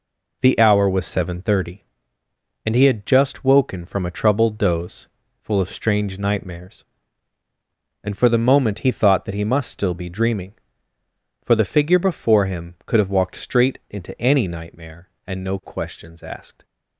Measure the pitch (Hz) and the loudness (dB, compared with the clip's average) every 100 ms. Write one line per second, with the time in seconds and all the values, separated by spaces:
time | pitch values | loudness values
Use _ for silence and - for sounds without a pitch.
0 | _ _ _ _ 131 - 110 101 101 92 | _ _ _ _ 0 4 4 4 2 0
1 | - 95 87 90 101 101 90 92 _ _ | -2 -4 -4 -4 0 0 -2 -10 _ _
2 | _ _ _ _ _ _ 110 117 135 113 | _ _ _ _ _ _ -2 2 2 0
3 | - 127 139 - 131 139 135 90 85 101 | 2 2 2 -2 4 4 2 -8 -6 -4
4 | 87 - 107 104 117 107 98 85 87 - | -4 0 2 2 0 2 0 0 -4 -14
5 | - _ _ _ - 101 92 - - 104 | -20 _ _ _ -2 -2 -2 -2 -2 0
6 | 104 95 101 104 90 87 92 - _ _ | -2 -4 -2 -2 -6 -12 -14 -20 _ _
7 | _ _ _ _ _ _ _ _ _ _ | _ _ _ _ _ _ _ _ _ _
8 | 104 101 123 113 120 139 120 98 131 - | -8 0 2 4 4 4 2 0 -2 2
9 | 104 95 - 98 104 135 - - 95 87 | 2 2 -2 -4 -2 -2 -4 -4 -4 -2
10 | 90 92 117 107 92 _ _ _ _ _ | -8 -2 0 0 -6 _ _ _ _ _
11 | _ _ _ _ - 113 104 156 147 175 | _ _ _ _ 0 2 2 0 2 2
12 | 180 - - 107 95 87 85 - - 110 | 2 -2 2 2 2 -4 -8 -16 -2 0
13 | 95 95 92 - - 123 131 - _ 104 | 2 0 0 -6 -2 0 0 -2 _ -12
14 | 85 - 123 147 95 85 82 - 82 80 | -10 -4 0 0 0 -6 -10 -14 -16 -16
15 | - _ - 95 95 95 - - 85 - | -20 _ -10 -6 -4 -6 -6 -8 -8 -10
16 | 87 85 82 - - _ _ _ _ | -18 -16 -12 -12 -14 _ _ _ _